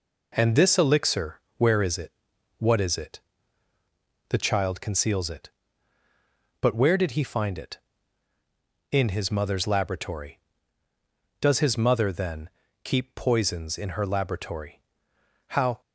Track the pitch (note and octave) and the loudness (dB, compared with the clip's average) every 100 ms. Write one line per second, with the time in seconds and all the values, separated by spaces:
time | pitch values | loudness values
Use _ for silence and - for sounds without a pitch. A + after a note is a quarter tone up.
0 | _ _ _ - A#2 A2+ F3+ - D3 D3 | _ _ _ 2 4 6 4 4 4 4
1 | - - D#2 - _ _ A#2+ G#2+ F#2+ F2+ | 2 -2 -6 -10 _ _ 2 4 0 -2
2 | D#2+ _ _ _ _ _ A2 A2+ F#2+ - | -10 _ _ _ _ _ 2 2 2 -2
3 | D2+ - _ _ _ _ _ _ _ _ | -6 -16 _ _ _ _ _ _ _ _
4 | _ _ _ A#2 - A2 F#2+ F#2 - G2 | _ _ _ -2 2 2 0 -2 -4 -2
5 | A2 G2 E2 D#2 - _ _ _ _ _ | 0 -2 -4 -10 -14 _ _ _ _ _
6 | _ _ _ _ _ _ B2 A2+ C#3 F#3 | _ _ _ _ _ _ 0 4 2 2
7 | F3+ B2+ C#3 A2+ G#2 F2 C#2 - _ _ | 0 -2 -2 -2 -2 -4 -12 -18 _ _
8 | _ _ _ _ _ _ _ _ _ C#3+ | _ _ _ _ _ _ _ _ _ 0
9 | A#2+ G2+ F#2 G2+ G2+ F#2+ G#2 G2+ F#2 F2+ | 0 -2 -2 -2 -2 -2 0 0 0 -6
10 | - D#2+ D2 - _ _ _ _ _ _ | -6 -8 -12 -18 _ _ _ _ _ _
11 | _ _ _ _ D3 C3+ D3 A2+ A#2 A#2+ | _ _ _ _ 0 2 0 2 2 2
12 | G2+ F2 F2+ D#2+ D#2 _ _ _ - C3 | 0 0 -6 -6 -12 _ _ _ -2 -2
13 | B2+ - C3 A#2 G2+ F2 D#2+ - G2 F2 | -2 -4 0 2 0 -4 -8 -8 -6 -4
14 | G2 G2 F#2+ F2+ - E2 D2+ - _ _ | -2 -2 -2 -6 -8 -10 -10 -18 _ _
15 | _ _ _ _ _ - B2+ A#2 _ | _ _ _ _ _ -2 0 -4 _